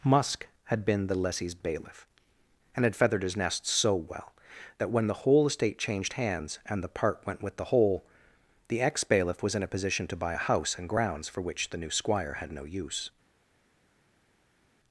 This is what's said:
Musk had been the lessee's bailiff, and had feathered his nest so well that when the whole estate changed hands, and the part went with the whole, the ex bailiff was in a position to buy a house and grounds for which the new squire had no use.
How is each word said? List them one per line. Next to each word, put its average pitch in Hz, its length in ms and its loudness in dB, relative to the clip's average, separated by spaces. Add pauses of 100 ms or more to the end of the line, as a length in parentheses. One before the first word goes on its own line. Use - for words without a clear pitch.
Musk 139 440 4 (180)
had 110 180 -2
been 98 220 2
the 92 140 0
lessee's 87 340 -2
bailiff, - 540 -8 (680)
and 123 100 2
had 110 100 2
feathered 113 260 4
his 92 160 -2
nest 90 300 -2
so - 260 2
well - 400 -6 (460)
that 101 100 0
when 113 160 2
the 107 240 0
whole 147 160 8
estate 120 320 0
changed 98 360 -4
hands, 90 520 -4
and 101 180 -4
the 95 40 -6
part - 400 0
went 95 160 -6
with 101 140 -6
the - 80 -4
whole, 104 420 4 (600)
the 117 140 0
ex 139 220 0
bailiff 90 400 2
was 104 100 0
in 107 80 0
a 92 60 -2
position 95 400 -2
to - 80 -6
buy 85 180 -4
a 82 60 -4
house 92 420 0
and 90 80 -8
grounds 98 400 -2
for - 140 -6
which 87 300 -4
the 92 60 -8
new 80 140 -6
squire 85 480 -2
had 78 140 -8
no 71 100 -8
use. 82 480 -8 (1800)